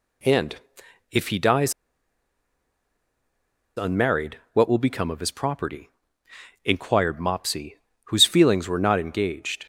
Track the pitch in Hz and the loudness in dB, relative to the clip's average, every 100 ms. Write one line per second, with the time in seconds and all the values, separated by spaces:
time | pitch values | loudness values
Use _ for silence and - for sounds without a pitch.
0 | _ _ 131 135 76 - _ - - _ | _ _ 2 2 0 -12 _ -20 -20 _
1 | _ 120 - 98 110 131 143 - _ _ | _ -4 -2 0 2 2 0 -4 _ _
2 | _ _ _ _ _ _ _ _ _ _ | _ _ _ _ _ _ _ _ _ _
3 | _ _ _ _ _ _ _ - 101 92 | _ _ _ _ _ _ _ -8 -2 0
4 | 127 80 76 - _ 107 117 117 127 - | 0 0 -4 -14 _ 0 2 2 0 -2
5 | 85 80 90 - 139 143 80 73 - _ | -4 -4 -8 -6 -6 -4 -8 -10 -18 _
6 | _ _ _ - - _ - 98 - 110 | _ _ _ -20 -20 _ -2 -2 2 2
7 | 87 78 90 92 - 78 73 - _ _ | 2 -2 -4 -4 -6 -8 -10 -18 _ _
8 | - 107 - 175 156 95 87 87 104 101 | -6 2 4 6 4 4 0 0 2 0
9 | 80 104 98 78 - - | -2 -4 -4 -4 -10 -12